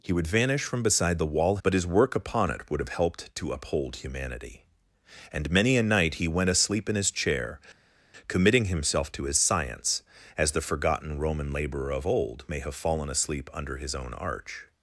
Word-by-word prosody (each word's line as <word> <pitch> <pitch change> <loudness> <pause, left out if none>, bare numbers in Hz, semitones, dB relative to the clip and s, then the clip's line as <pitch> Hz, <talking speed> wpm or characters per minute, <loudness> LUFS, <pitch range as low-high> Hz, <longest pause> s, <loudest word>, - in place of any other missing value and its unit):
He 95 - -2
would 85 -2 -1
vanish 130 - +2
from 125 - -3
beside 90 -6 +3
the 80 - 0
wall 80 +6 +2
but 95 -1 +2
his 90 -2 +2
work 85 - +4
upon - - 0
it - - -9
would - - -2
have - - -5
helped 85 0 -3
to - - -5
uphold 65 -2 -5
humanity. 65 +1 -10 0.7
And 75 +1 -5
many 105 +8 +5
a 120 - +4
night 100 -9 +3
he 85 +3 -2
went 90 +3 +1
asleep 100 +4 +3
in 110 - -1
his 100 -1 +3
chair, 100 - -2 0.7
committing 105 +6 +5
himself 80 -6 0
to 70 - -6
his 70 +2 +3
Science, - - +2 0.3
as 75 0 +3
the - - 0
forgotten 75 -1 -2
Roman 75 -2 -3
laborer 70 -1 -4
of 65 - -4
old - - -1
may - - -5
have - - -8
fallen 80 -3 -2
asleep 70 +1 -1
under 70 -5 -7
his 70 0 -5
own 65 -3 -9
arch. - - -8
80 Hz, 195 wpm, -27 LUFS, 70-95 Hz, 0.7 s, many